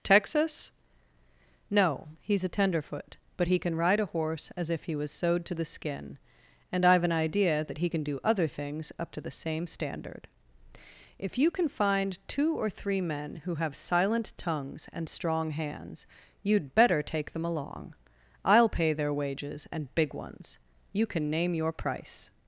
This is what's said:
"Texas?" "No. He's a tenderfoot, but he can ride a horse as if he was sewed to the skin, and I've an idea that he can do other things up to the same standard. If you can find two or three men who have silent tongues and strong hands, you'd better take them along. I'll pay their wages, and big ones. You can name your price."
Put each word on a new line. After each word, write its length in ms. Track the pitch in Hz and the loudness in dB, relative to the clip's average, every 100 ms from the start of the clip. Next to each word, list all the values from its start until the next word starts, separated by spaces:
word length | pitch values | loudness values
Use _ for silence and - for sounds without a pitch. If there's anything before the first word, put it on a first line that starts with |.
"Texas?" 680 | - 202 202 302 320 - - _ _ _ _ _ _ _ _ _ _ | 8 6 6 0 0 -2 -8 _ _ _ _ _ _ _ _ _ _
"No. 380 | 208 180 135 151 156 | 2 4 0 -8 -14
He's 220 | - 202 | 0 0
a 60 | 180 | 0
tenderfoot, 680 | - 196 165 - 143 - - _ - | 2 2 2 -2 -10 -10 -20 _ -2
but 100 | 170 | 2
he 120 | 180 | 2
can 160 | 175 | 2
ride 240 | 165 170 214 | 2 2 2
a 80 | 202 | 0
horse 440 | 165 156 160 - - | -2 -2 -2 -6 -6
as 140 | 160 | -2
if 140 | 165 | -2
he 100 | - | -2
was 160 | 151 147 | -2 -2
sewed 340 | - 170 175 | 0 2 2
to 100 | 170 | 0
the 100 | 165 | -4
skin, 520 | 160 - 151 143 143 139 _ _ - _ _ | -2 -4 -6 -6 -10 -14 _ _ -20 _ _
and 120 | 185 | 4
I've 200 | 180 180 | 6 6
an 80 | 170 | 4
idea 520 | 165 160 196 190 151 | 2 0 2 2 2
that 140 | 156 - | -2 -2
he 120 | 170 | 0
can 160 | 160 | 0
do 180 | 147 143 | -2 0
other 240 | - 208 160 | 2 2 0
things 460 | - 143 151 156 - | -2 -6 -4 -6 -6
up 140 | 165 | -8
to 80 | - | -6
the 100 | 147 | -6
same 360 | - 160 160 170 | -4 -2 -2 -4
standard. 640 | - 143 151 - - - _ _ - - - - - - - | -4 -4 -4 -8 -12 -18 _ _ -20 -20 -20 -20 -20 -20 -8
If 200 | 190 - | -6 2
you 140 | 311 | 2
can 160 | - 330 | 2 -2
find 500 | - 202 196 196 180 - | 2 2 2 0 -4 -6
two 260 | - 311 | 0 0
or 140 | 311 208 | 0 -2
three 320 | - 202 196 | -2 -2 0
men 360 | 175 147 147 156 | 0 -2 -4 -6
who 180 | 180 | -6
have 200 | 156 160 | -2 -2
silent 580 | 139 - 175 196 226 220 - | -2 0 2 4 0 -2 -6
tongues 500 | 185 156 135 151 - | -4 -2 -4 -8 -10
and 160 | - 165 | -6 -4
strong 420 | - 165 160 160 | -2 0 0 -2
hands, 560 | 151 151 - - 165 - - - _ | -4 -4 -6 -10 -12 -14 -20 -20 _
you'd 320 | 196 208 139 | 2 2 2
better 280 | - 233 156 | 4 6 4
take 300 | - 160 151 | 0 -4 -4
them 120 | 160 | -4
along. 480 | 170 165 135 - - - _ _ - _ | -2 -2 -4 -10 -12 -16 _ _ -20 _
I'll 240 | 165 214 226 | 4 6 6
pay 240 | - 160 | 4 2
their 200 | 151 147 | 2 0
wages, 540 | 147 143 139 143 156 - | 0 -2 -4 -8 -8 -6
and 220 | 160 139 | -6 -2
big 180 | - 151 | 0 0
ones. 460 | 143 - - - - _ _ _ | -2 -10 -12 -14 -14 _ _ _
You 140 | 196 226 | -2 0
can 220 | 170 151 | 0 0
name 260 | 156 180 | 0 0
your 180 | 165 160 | 0 -2
price." 580 | - 143 127 - - - _ | -2 -4 -4 -8 -10 -10 _